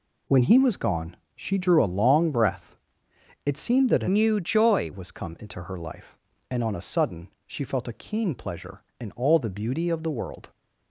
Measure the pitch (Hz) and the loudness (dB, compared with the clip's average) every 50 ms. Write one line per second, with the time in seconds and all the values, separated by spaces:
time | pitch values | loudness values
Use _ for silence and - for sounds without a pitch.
0 | _ _ _ _ _ _ 139 131 120 135 220 262 269 254 - - - 107 87 82 | _ _ _ _ _ _ 4 4 6 6 6 6 6 4 2 0 0 -2 0 -2
1 | 80 82 - _ _ _ _ - - - 196 196 180 180 175 156 113 92 90 95 | -4 -8 -12 _ _ _ _ -14 -4 -4 -2 0 2 4 4 6 4 2 2 2
2 | 107 123 143 156 170 160 139 120 113 95 92 - - - - _ _ _ _ _ | 4 4 4 4 2 0 2 2 2 2 0 -2 -18 -20 -20 _ _ _ _ _
3 | _ _ _ _ _ _ - _ _ 147 139 - - - 240 262 269 233 170 123 | _ _ _ _ _ _ -20 _ _ -4 -2 -2 -2 0 2 2 4 2 2 0
4 | 113 175 190 208 220 226 214 208 165 - - 214 220 233 208 139 90 80 82 98 | 2 0 2 2 2 2 0 0 -2 0 2 2 4 4 2 2 0 -4 -6 -8
5 | 104 - - - 104 - - - 110 101 - - 87 92 92 87 82 80 - 98 | -10 -10 -8 -8 -8 -8 -6 -10 -12 -10 -8 -10 -8 -6 -8 -6 -6 -8 -10 -12
6 | - - _ _ _ _ _ _ _ _ 131 120 117 113 101 87 - - - 175 | -16 -20 _ _ _ _ _ _ _ _ -4 -2 -2 -2 -2 -2 -4 -2 0 0
7 | 156 120 87 82 87 - _ _ _ _ - - - - - 127 - 123 110 _ | 0 0 -2 -12 -12 -14 _ _ _ _ -8 -8 -6 -4 -4 -4 -4 -6 -10 _
8 | - - - 220 226 190 127 - - 101 87 90 - 92 - - _ _ _ _ | -10 -6 -4 -2 -2 -2 -4 -4 -6 -6 -6 -6 -10 -14 -16 -16 _ _ _ _
9 | 123 101 - - 123 143 160 160 127 107 95 101 107 113 135 160 170 175 165 160 | -10 -10 -6 -2 2 2 2 2 2 -2 -4 -4 -4 -4 -2 -2 -2 -2 -4 -4
10 | 160 165 147 117 95 78 67 - - - _ _ _ _ _ _ _ _ | -4 -6 -4 -4 -6 -6 -8 -12 -14 -20 _ _ _ _ _ _ _ _